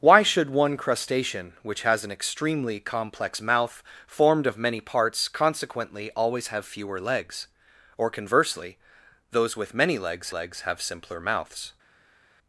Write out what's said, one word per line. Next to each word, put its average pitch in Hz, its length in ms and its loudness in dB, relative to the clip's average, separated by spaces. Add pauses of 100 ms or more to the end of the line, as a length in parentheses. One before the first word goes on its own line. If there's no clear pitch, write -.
Why 185 220 10
should 160 260 2
one 143 280 2
crustacean, 120 840 -2
which 104 220 -6
has 113 200 4
an 101 80 -10
extremely 127 680 -4
complex 110 600 -6
mouth 117 440 0 (240)
formed 151 400 4
of 104 100 -2
many 117 240 -2
parts, 113 460 0
consequently 120 880 -4
always 117 320 0
have 107 180 -6
fewer 98 340 -8
legs; 104 460 -4 (540)
or 113 100 2
conversely, 104 680 0 (500)
those 117 260 0
with 107 200 -6
many 147 240 2
legs 90 320 -6
legs 87 320 -8
have 90 200 -4
simpler 87 380 -10
mouths? 92 540 -6 (760)